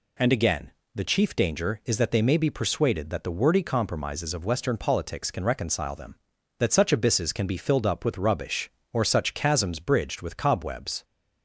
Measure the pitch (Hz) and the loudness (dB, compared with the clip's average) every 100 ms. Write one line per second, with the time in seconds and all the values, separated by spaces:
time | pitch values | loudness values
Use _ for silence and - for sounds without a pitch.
0 | _ _ 123 123 107 76 62 _ _ 107 | _ _ 2 4 4 2 -6 _ _ -6
1 | 90 - 208 - 87 78 87 110 - 107 | -2 2 2 2 0 2 -4 -4 -4 -2
2 | 117 113 113 156 151 - 110 - 147 85 | 2 2 4 2 0 -2 -4 2 2 0
3 | 78 87 - 85 135 190 175 131 104 80 | -4 -6 -4 2 2 2 0 -2 -2 -4
4 | 71 76 82 85 90 120 - 117 - 117 | -4 -6 -6 -6 -2 -2 -2 -2 0 0
5 | - 73 - - 95 - 82 - 71 71 | -2 -8 -6 -2 -2 -2 -4 -4 -4 -6
6 | 64 - _ _ _ _ 117 - 202 123 | -12 -16 _ _ _ _ 2 4 4 4
7 | 117 - 82 - 95 90 - 139 104 85 | 4 2 -2 -2 -2 -2 0 2 2 0
8 | 120 92 104 85 67 - - _ _ 117 | -4 0 0 0 -2 -8 -8 _ _ 0
9 | 110 117 - - 147 147 95 82 - 139 | 2 2 0 -2 2 2 0 -4 0 0
10 | 69 - 87 - 143 107 76 62 - - | 0 -6 -8 0 0 2 -2 -8 -8 -10
11 | _ _ _ _ | _ _ _ _